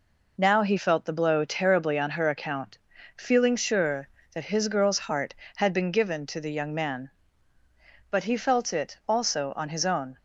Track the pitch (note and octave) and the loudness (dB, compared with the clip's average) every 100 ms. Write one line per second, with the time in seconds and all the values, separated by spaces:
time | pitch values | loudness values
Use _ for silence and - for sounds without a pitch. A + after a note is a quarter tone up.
0 | _ _ _ - F#3+ G#3+ G3+ G3 - D#3+ | _ _ _ 0 4 4 4 2 2 2
1 | - D#3+ E3 D#3 D3+ - F#3 F#3 D#3 D3 | 0 0 2 2 0 0 4 4 2 -2
2 | C#3+ D3+ D#3 D3 D#3+ C#3 C3 - _ - | -2 -2 -2 -2 -6 -6 -8 -16 _ -20
3 | - - - B3 B3 A#3+ - G#3 D#3+ C#3 | -20 -18 2 4 4 2 0 2 2 -2
4 | C#3 _ _ E3 D3 G#3+ G#3+ G#3 G3+ F#3+ | -8 _ _ -12 -2 -2 0 2 2 2
5 | - D3 C3+ - - - G3+ F3+ F3+ F#3+ | -2 -4 -4 -10 -20 0 0 2 0 0
6 | G#3 D#3 C#3+ E3 D#3 D3+ D3 D#3 D3+ B2+ | 0 -4 -6 -8 -6 -4 -4 -2 -4 -4
7 | C3+ _ _ _ _ _ _ _ - - | -10 _ _ _ _ _ _ _ -20 -20
8 | _ G3 F#3+ A#3 - B3 - E3+ C3+ - | _ -2 0 -2 2 2 0 -4 -4 -8
9 | - A3+ A#3 D#3 C#3 - D3+ D#3+ F3+ E3+ | -2 0 0 -2 -4 -6 -6 -2 -2 -2
10 | C3 C3 | -4 -12